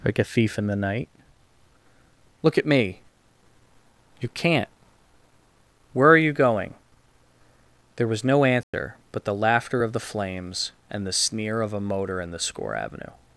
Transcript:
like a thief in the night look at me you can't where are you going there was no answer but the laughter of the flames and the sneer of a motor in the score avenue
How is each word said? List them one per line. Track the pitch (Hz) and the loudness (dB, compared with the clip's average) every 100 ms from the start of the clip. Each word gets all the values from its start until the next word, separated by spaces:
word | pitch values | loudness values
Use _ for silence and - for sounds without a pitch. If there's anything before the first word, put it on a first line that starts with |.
like | 117 107 | 0 0
a | |
thief | 104 - 110 - | 0 2 0 0
in | 104 | -2
the | |
night | 101 98 104 - _ _ _ _ _ _ _ _ _ _ _ _ _ | -2 -2 -4 -8 _ _ _ _ _ _ _ _ _ _ _ _ _
look | 160 - | 0 2
at | |
me | 151 139 101 87 - _ _ _ _ _ _ _ _ _ _ _ | 2 2 2 -6 -20 _ _ _ _ _ _ _ _ _ _ _
you | 123 | -10
can't | - 170 151 - _ _ _ _ _ _ _ _ _ _ _ _ | -2 0 0 -2 _ _ _ _ _ _ _ _ _ _ _ _
where | 123 143 | 4 8
are | 160 | 8
you | 156 | 4
going | 147 131 107 92 - _ _ _ _ _ _ _ _ _ _ _ - | 4 2 2 -4 -12 _ _ _ _ _ _ _ _ _ _ _ -4
there | 117 | -2
was | 110 | 0
no | 127 143 | 2 4
answer | 135 123 - - 67 - _ | 4 2 -2 -8 -8 -14 _
but | 113 | -8
the | - | -4
laughter | 101 110 117 - 127 | 0 2 2 0 -2
of | 113 | 0
the | 110 | -2
flames | - 107 98 92 90 92 - _ _ | -6 -6 -4 -6 -8 -8 -8 _ _
and | 104 95 | -8 -4
the | |
sneer | - - 110 107 113 | -2 -2 -2 -4 -2
of | 107 | -4
a | 104 | -4
motor | 101 98 98 92 | -4 -2 -2 -4
in | 87 | -6
the | 85 | -6
score | - - 53 53 | -8 -6 -6 -6
avenue | 55 - - - _ | -8 -10 -14 -18 _